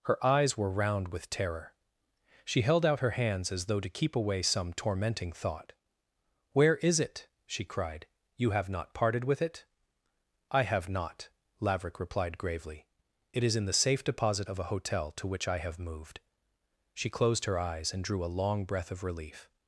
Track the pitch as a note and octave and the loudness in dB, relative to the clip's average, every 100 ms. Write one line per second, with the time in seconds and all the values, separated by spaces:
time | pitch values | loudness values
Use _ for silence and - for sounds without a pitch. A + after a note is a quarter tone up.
0 | - A#2 C3 C#3+ C#3+ - G2+ F#2+ G#2 G2+ | 0 2 4 6 4 2 0 2 2 2
1 | F2+ F2 - - F#2 E2 - _ _ _ | -2 -6 -6 -2 -2 -2 -10 _ _ _
2 | _ _ _ - - C#3 A2+ E3+ D#3+ C#3+ | _ _ _ -18 0 2 4 4 4 4
3 | B2 B2 A#2 F#2+ F2+ F#2 F2+ G#2 F#2 - | 0 2 0 0 -2 -4 0 0 -2 0
4 | D#3 B2+ G#2 G2 E2+ - F2 - A2 F#2+ | 0 2 0 0 2 0 -2 -2 -2 0
5 | A2 A2+ F2 D#2+ F#2+ D#2 - - _ _ | 0 -2 -6 -4 -4 -4 -12 -20 _ _
6 | _ _ _ _ _ C3+ D3+ D#3+ E3 D#3+ | _ _ _ _ _ 4 4 6 2 2
7 | C3+ - - _ _ - G2+ - E2 D#2 | 0 -6 -18 _ _ -8 -4 -4 -4 -6
8 | - _ _ - A#2+ G2+ F#2+ F#2 - - | -16 _ _ -2 2 2 0 -4 -6 0
9 | A2+ A#2+ B2 C#3 E3 - - _ _ _ | 2 2 0 0 -2 -6 -20 _ _ _
10 | _ _ _ _ _ C#3 G#2+ G#2 F2 F#2+ | _ _ _ _ _ 0 2 0 0 -4
11 | E2 - - _ _ _ G#2 F#2+ F2 - | -4 -8 -18 _ _ _ 0 0 -4 -8
12 | F2+ - F2 D#2+ F#2 E2 D#2 D2+ _ _ | -4 -2 -2 -4 -6 -6 -8 -14 _ _
13 | _ _ _ B2+ A#2+ A2 G2+ - C3 C3+ | _ _ _ 0 2 2 2 2 2 2
14 | - B2 A2 G2+ G2+ F#2+ F2 G2+ - F#2+ | 0 0 0 0 -4 -6 -4 -4 -2 -2
15 | D2+ - F#2+ F#2+ - F2+ F2+ D#2+ F2 D#2+ | -2 -6 -4 -4 -2 -2 -4 -6 -8 -10
16 | D#2 - _ _ _ _ _ _ _ - | -12 -18 _ _ _ _ _ _ _ -6
17 | A2+ - A#2 A2+ - F2+ F2 E2 E2 F#2+ | -4 2 2 2 0 0 -2 -4 -4 -4
18 | F2+ G2 E2+ F2+ G2 G#2 F#2 F#2+ E2+ F2+ | -2 -2 0 0 0 0 0 -2 -4 -6
19 | F#2 E2+ D#2 - - _ | -4 -6 -8 -14 -20 _